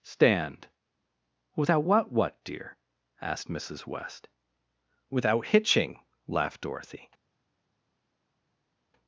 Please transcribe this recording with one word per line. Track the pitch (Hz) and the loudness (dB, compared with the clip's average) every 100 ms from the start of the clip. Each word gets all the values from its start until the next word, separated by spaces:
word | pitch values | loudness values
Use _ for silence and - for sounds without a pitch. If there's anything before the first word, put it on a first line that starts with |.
"Stand | - - 135 92 78 64 - _ _ _ _ _ _ _ _ | -20 4 4 6 -2 -8 -20 _ _ _ _ _ _ _ _
without | - 147 156 | -2 2 2
what | 156 208 226 | 4 2 2
what, | 120 87 _ - | 0 0 _ -12
dear," | 73 - - _ _ _ _ | -12 -12 -18 _ _ _ _
asked | 82 78 - | -8 -8 -6
Missus | 80 - 76 - | -8 -8 -12 -10
West. | 73 - - - _ _ _ _ _ _ _ _ | -10 -10 -16 -20 _ _ _ _ _ _ _ _
"Without | 131 117 113 - | -2 2 0 2
hitching," | 214 214 120 73 80 _ _ - | 2 4 2 2 -6 _ _ -4
laughed | 85 76 - | -2 -2 -4
Dorothy. | 73 69 - - - _ _ _ _ _ _ _ _ _ _ _ _ _ _ _ _ _ _ _ | -8 -8 -12 -18 -20 _ _ _ _ _ _ _ _ _ _ _ _ _ _ _ _ _ _ _